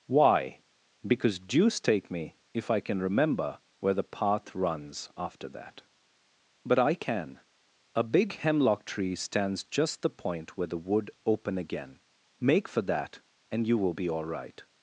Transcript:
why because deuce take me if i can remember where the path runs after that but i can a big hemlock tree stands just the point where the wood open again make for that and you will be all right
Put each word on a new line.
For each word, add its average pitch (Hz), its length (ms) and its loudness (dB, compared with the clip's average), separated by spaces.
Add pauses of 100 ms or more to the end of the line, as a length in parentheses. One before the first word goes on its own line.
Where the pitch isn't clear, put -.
why 113 560 4 (420)
because 104 340 2
deuce 131 400 2
take 107 300 2
me 82 280 -8 (160)
if 113 180 -2
i 110 80 2
can 98 220 -4
remember 95 580 0 (200)
where 98 140 2
the 95 100 0
path - 520 -2
runs 80 600 -4
after 87 340 -8
that - 340 -16 (840)
but 123 140 4
i 127 140 4
can 92 460 -4 (560)
a 113 80 2
big 165 300 2
hemlock 143 520 2
tree 92 300 -2
stands 98 480 -2
just - 380 -2
the - 80 0
point 85 480 -6
where 90 100 -2
the 87 100 -4
wood 98 340 0 (140)
open 98 320 0
again 78 420 -8 (400)
make 147 280 2
for - 160 -2
that 82 380 -4 (300)
and 110 160 -2
you 117 100 2
will 95 160 0
be 85 180 -4
all 80 160 -2
right 69 380 -8 (200)